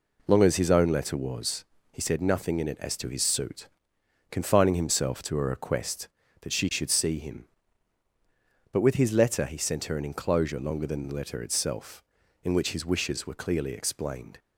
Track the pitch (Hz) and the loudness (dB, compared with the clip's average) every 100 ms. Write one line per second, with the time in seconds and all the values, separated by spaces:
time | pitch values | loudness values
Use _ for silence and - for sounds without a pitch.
0 | _ _ - 104 98 82 87 87 85 76 | _ _ 4 8 8 6 4 6 6 2
1 | - 71 67 60 - - - _ _ - | -2 -6 -6 -6 -6 -8 -12 _ _ -8
2 | - 80 92 92 - 85 76 67 69 - | -2 0 2 0 0 -2 -2 -6 -8 -8
3 | 67 65 - - 67 - - _ _ _ | -8 -2 -2 0 -4 -10 -18 _ _ _
4 | _ _ _ - - 101 95 87 80 - | _ _ _ -6 4 6 6 4 0 0
5 | 67 64 - 73 67 65 - 64 - - | -2 -4 -4 -2 -2 -4 -4 -4 -4 -10
6 | - _ _ _ - - 92 - 76 - | -12 _ _ _ -6 -2 -2 -2 -2 0
7 | 82 78 73 58 - _ _ _ _ _ | 0 -4 -8 -14 -20 _ _ _ _ _
8 | _ _ _ _ _ _ _ 101 120 131 | _ _ _ _ _ _ _ 2 4 4
9 | 120 110 117 - 71 80 - 76 - 76 | 2 6 4 4 -4 -4 -4 -4 -4 -4
10 | 73 71 - 85 78 71 71 78 73 73 | -4 -6 0 2 2 -2 -4 -4 -4 -6
11 | 69 71 71 64 55 - - 55 - - | -6 -8 -6 -8 -4 -2 -2 -6 -10 -20
12 | _ _ _ _ 90 90 80 82 82 90 | _ _ _ _ 0 0 0 -4 -2 -2
13 | - 73 - 65 - 85 69 58 - - | 0 -6 -8 -8 -2 -2 -2 -6 -6 -4
14 | 73 64 55 - _ | -8 -8 -14 -20 _